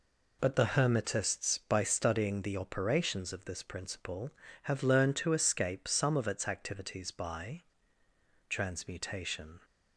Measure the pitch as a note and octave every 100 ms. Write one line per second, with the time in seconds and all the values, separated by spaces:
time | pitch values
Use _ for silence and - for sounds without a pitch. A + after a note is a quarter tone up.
0 | _ _ _ _ C3+ - A#2 - B2+ A#2
1 | - A2 - - - - _ G#2+ G2 -
2 | A#2+ A2 G#2 G2+ G2+ G2 F#2+ - G2 D3+
3 | E3+ G2 F2+ F#2 - F#2 - F#2 F#2 -
4 | - F2+ C3 _ - - - C3+ C3 C3
5 | C3+ C#3 E3 D#3 - - F#2 F#2 - -
6 | D3 D3+ A2 G2 - F#2+ - G2 F#2 F#2+
7 | F2+ - F2 E2 F#2+ E3+ _ _ _ _
8 | _ _ _ _ _ - F#2+ F2 - F2
9 | - G2 E2+ - D#2 E2+ _ _ _